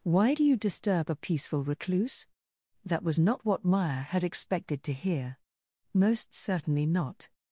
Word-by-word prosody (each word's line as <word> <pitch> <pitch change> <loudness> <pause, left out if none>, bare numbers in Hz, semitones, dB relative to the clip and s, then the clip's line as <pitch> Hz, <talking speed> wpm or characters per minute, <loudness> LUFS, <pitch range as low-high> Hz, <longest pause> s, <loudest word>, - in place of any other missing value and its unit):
Why 195 +9 +4
do 300 +1 +3
you 285 -2 +6
disturb 200 -6 0
a 160 - 0
peaceful 150 -2 -2
recluse?" 185 - -1 0.6
That 170 -3 -2
was 165 -1 +1
not 210 +8 +3
what 205 -4 0
Maya 180 -8 +1
had 180 +6 -2
expected 165 -5 -1
to 145 - -2
hear. 135 -5 -4 0.5
Most 210 +3 +2
certainly 150 -6 0
not. 165 -3 -2
175 Hz, 150 wpm, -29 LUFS, 150-195 Hz, 0.6 s, you